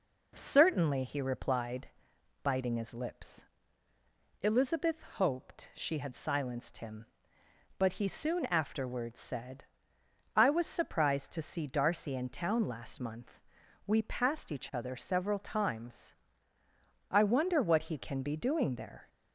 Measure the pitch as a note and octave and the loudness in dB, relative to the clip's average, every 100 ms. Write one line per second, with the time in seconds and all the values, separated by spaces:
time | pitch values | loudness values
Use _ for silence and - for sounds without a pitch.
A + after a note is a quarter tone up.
0 | _ _ _ - - C4+ F4 - D#3+ C#3 | _ _ _ -8 4 8 8 6 2 2
1 | B2+ C#3+ C3 B2+ - B2+ A#2+ B2 - - | -2 -2 -2 -2 0 0 0 -6 -8 -18
2 | _ _ _ _ C#3+ C3 A#2+ A#2 A2+ A#2 | _ _ _ _ -2 0 0 -2 -4 -6
3 | B2 - - - - _ _ _ _ _ | -6 -8 -14 -14 -16 _ _ _ _ _
4 | _ _ _ _ G#3 A3 C4+ D#4+ E4 D#4 | _ _ _ _ 2 2 2 2 0 -2
5 | - - F3 B2+ - - - - - D#3 | -12 0 0 0 -8 -16 -16 -10 -4 -4
6 | B2 - - C#3+ B2+ A#2+ - - A2+ G#2+ | -4 -6 -2 0 0 -4 -8 -10 -10 -10
7 | - _ _ _ _ _ _ - F#3+ - | -14 _ _ _ _ _ _ 0 0 2
8 | G3 - D4+ F4 D4+ E3+ D3 - B2+ B2 | -2 0 -2 0 0 0 -2 -4 -4 -2
9 | A#2 - - A#2+ B2+ C3 - _ _ _ | -4 -8 -6 -6 -6 -14 -16 _ _ _
10 | _ _ _ - B3+ D4+ E4 - D#4+ - | _ _ _ 6 6 6 0 -2 -2 2
11 | D3 C#3+ - - - - D3 D3 C#3+ F3 | 2 2 -2 -6 -4 -6 -2 2 2 0
12 | - C3 B2 - F3 A#3 E3 A2+ - - | -4 -4 -4 -4 -2 0 0 -4 -8 -6
13 | A#2+ A2+ - - - - - - - A3 | -6 -8 -14 -20 -20 -20 -20 -16 0 0
14 | - - B3+ D#4 - C#3+ - B2+ B2 C3 | 0 0 0 0 -6 -6 -4 -4 -4 -6
15 | - F#3 F#3 G3+ - G#3+ G3 A2+ A#2+ - | 0 0 2 -2 -2 0 0 -2 -8 -10
16 | - _ _ _ _ _ _ _ _ _ | -10 _ _ _ _ _ _ _ _ _
17 | _ G3+ G#3 B3 F4+ F4 F3 D#3+ - D#3 | _ 2 4 4 4 2 4 2 2 -6
18 | - C3+ C3+ D#3 B3 D#4+ F3 B2 A2 A2+ | -2 -2 -2 -2 0 2 0 -2 -8 -12
19 | - _ _ | -18 _ _